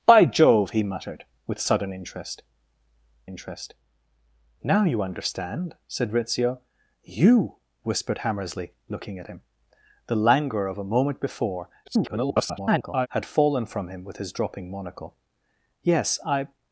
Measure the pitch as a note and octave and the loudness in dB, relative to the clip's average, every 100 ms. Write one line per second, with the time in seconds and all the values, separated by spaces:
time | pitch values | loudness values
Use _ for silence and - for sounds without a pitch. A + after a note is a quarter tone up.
0 | - A3+ D#3+ - D3 A2 F#2+ A2 G#2 F#2+ | 8 8 6 6 6 6 4 0 -2 -6
1 | - - - _ - G#2 - G#2+ G2 F#2+ | -8 -12 -18 _ -8 -6 0 0 0 -8
2 | F2+ F#2 - - _ _ _ _ _ _ | -10 -12 -12 -14 _ _ _ _ _ _
3 | _ _ - F#2 - E2+ - - _ _ | _ _ -16 -12 -12 -12 -14 -18 _ _
4 | _ _ _ _ _ _ A#2 F#3+ G3+ A2+ | _ _ _ _ _ _ 0 2 4 2
5 | F#2+ F2+ - - F2+ A#2+ F3+ - _ - | -2 -4 -6 -6 -6 -4 -6 -10 _ -4
6 | A2+ A#2 A2+ - B2 B2+ _ _ _ _ | 0 0 0 0 0 -2 _ _ _ _
7 | - F2 F3+ B3 B2+ _ _ _ A2+ G2+ | -14 4 6 6 2 _ _ _ -4 -4
8 | - A2 A#2 G2+ F#2 G2 F2 _ _ G2+ | -4 -4 -2 -4 -6 -8 -10 _ _ -10
9 | - F#2 - F#2 _ _ _ _ _ _ | -8 -10 -12 -16 _ _ _ _ _ _
10 | - A2 A2+ C#3 D3 A2 F#2+ F#2+ G2 A#2 | -4 2 4 4 2 -4 -4 -6 0 0
11 | C#3 C3+ C#3 - A2 F2+ F2 _ - A#3 | 0 -2 -6 -4 -4 -4 -10 _ -4 -2
12 | D3+ G#2+ C3 - - - G2 D3 - C3 | -2 -2 0 0 -2 -6 0 0 0 -4
13 | B2+ A2+ - - D3 C#3 A2+ G#2+ F#2 F#2 | -2 -4 0 2 2 2 -2 -6 -6 -10
14 | F#2 - F#2+ - G#2+ - F2+ G2 F#2+ - | -12 -8 -8 -4 -4 -4 -10 -8 -10 -10
15 | E2+ _ _ _ _ _ _ _ E3+ E3 | -14 _ _ _ _ _ _ _ 0 2
16 | G#2+ - E3+ C#3 C#3 _ _ | 0 -4 -2 -2 -2 _ _